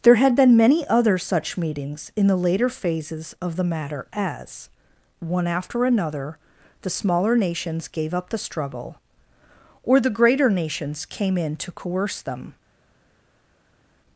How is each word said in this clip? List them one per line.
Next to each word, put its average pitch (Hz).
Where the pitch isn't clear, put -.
There 240
had 247
been 247
many 262
other 220
such -
meetings 151
in 202
the 196
later 185
phases 160
of 170
the 180
matter 156
as, 151
one 170
after 175
another, 160
the 202
smaller 190
nations 170
gave 156
up 180
the 220
struggle, 139
or 254
the 247
greater 233
nations 156
came 190
in 160
to -
coerce 185
them. 127